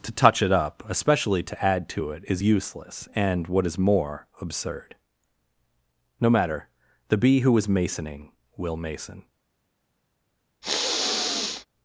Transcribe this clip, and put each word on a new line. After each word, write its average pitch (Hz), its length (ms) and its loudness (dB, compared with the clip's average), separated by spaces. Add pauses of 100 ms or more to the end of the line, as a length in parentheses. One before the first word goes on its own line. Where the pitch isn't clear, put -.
To - 80 -8
touch - 300 6
it 92 100 2
up, 80 380 0
especially 101 540 0
to - 200 -8
add 92 260 2
to 76 220 -4
it, 78 160 -10
is 92 160 0
useless - 720 0
and, 92 320 0
what 90 200 2
is 78 100 -4
more, 92 500 0 (140)
absurd. - 540 -10 (1300)
No 117 100 4
matter: 85 380 0 (400)
the 110 80 2
Bee 131 240 4
who 123 160 4
is 104 100 2
masoning 80 640 -2 (260)
will 85 200 -4
mason. 82 480 -10 (2500)